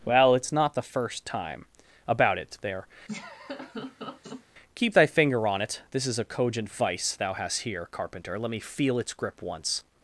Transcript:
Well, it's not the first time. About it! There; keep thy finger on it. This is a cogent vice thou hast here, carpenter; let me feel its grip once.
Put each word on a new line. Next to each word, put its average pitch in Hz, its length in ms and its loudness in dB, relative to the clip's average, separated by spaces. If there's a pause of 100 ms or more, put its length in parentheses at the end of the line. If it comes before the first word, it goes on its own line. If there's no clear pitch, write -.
Well, 127 300 8
it's 127 180 2
not 151 240 2
the 127 60 0
first - 440 -6
time. 80 400 -8 (420)
About 117 320 2
it! - 240 -12
There; 95 240 -6 (1900)
keep 233 180 0
thy 160 140 8
finger 127 400 4
on 98 140 0
it. - 180 -6 (120)
This 131 140 -2
is 120 140 -2
a 107 40 -2
cogent 117 460 -2
vice - 480 -2
thou 95 160 -2
hast 90 280 -4
here, 90 280 -6
carpenter; 90 480 -8
let 113 140 -4
me 110 80 -6
feel 127 400 0
its - 140 -6
grip - 280 -6
once. 82 400 -6 (220)